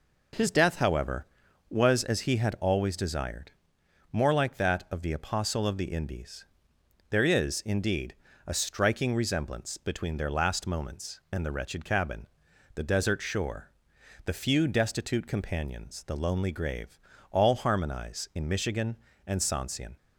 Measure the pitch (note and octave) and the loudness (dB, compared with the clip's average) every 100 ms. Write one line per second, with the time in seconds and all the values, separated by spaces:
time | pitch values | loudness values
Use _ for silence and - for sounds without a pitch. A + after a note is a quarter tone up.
0 | _ _ _ - A3 - F3 - A2 D#2 | _ _ _ -2 2 4 4 4 2 4
1 | C2 B1+ - _ _ _ _ A2 B2 B2 | 0 -4 -6 _ _ _ _ 4 4 4
2 | A#2+ A2 - A#2 A2+ - F#2 F#2+ G2 F2+ | 2 -2 2 2 0 0 2 2 2 -2
3 | F2 D#2 B1+ A1+ - _ _ _ _ _ | -2 -2 -4 -8 -14 _ _ _ _ _
4 | _ G#2+ C3+ D3+ C3+ - F#2+ F2+ - F2 | _ 2 4 4 0 2 2 2 -2 -4
5 | E2 D2+ - G#2+ G#2+ A#2 G#2 G2 E2 E2 | -2 -2 -2 -2 0 0 0 -2 -2 -2
6 | D2+ B1+ A#1 - - _ _ _ _ _ | -4 -6 -12 -18 -20 _ _ _ _ _
7 | _ G#2+ C#3+ D#3 D2 - A2 G2+ G#2 E2+ | _ 2 4 4 2 -2 -2 0 2 0
8 | B1 - _ - - F2 - - G2+ A2+ | -2 -12 _ -16 -6 -4 -4 2 2 4
9 | C3 A#2 A2 F2 C#2 A#1+ - - - D#2 | 0 0 0 0 -2 -8 -10 -6 -6 -4
10 | F2 D#2 D2+ D2 F2 F#2 F#2+ E2+ C#2 - | -4 -2 0 2 0 0 -2 -4 -4 -10
11 | - - _ F#2+ D#2 C#2 C2 - - G2+ | -14 -14 _ -4 -2 -4 -6 -8 -2 0
12 | D#2+ A1 - _ _ _ _ - D#2 G2 | 0 -6 -12 _ _ _ _ -8 0 2
13 | F#2+ G2+ - G#2+ D2 G1+ - _ _ _ | 2 0 -2 -4 -4 -6 -14 _ _ _
14 | - - - - B2+ C#3+ D#3+ A#2 A2+ - | -20 -10 -6 -4 2 2 4 2 0 -2
15 | - A#2+ - A2 - E2+ C#2+ A#1+ A1 - | -2 -2 0 -4 -2 -4 -4 -8 -12 -16
16 | - D2+ E2 F#2 F#2+ D2+ D#2 A#1+ A1+ - | -8 -2 0 0 -2 -2 -4 -4 -10 -18
17 | - - - F#2 G#2+ B2 B2 G#2 D#2 C2 | -20 -20 -2 4 4 4 2 2 0 -4
18 | A#1 - - F2+ D#2 G2 A#2+ A2 A2+ A2+ | -8 -10 -8 -4 -2 0 0 -2 -4 -6
19 | _ _ - G2 - C#2+ C2 - A#1+ A#1 | _ _ -4 -2 0 -2 -4 -8 -10 -14
20 | _ | _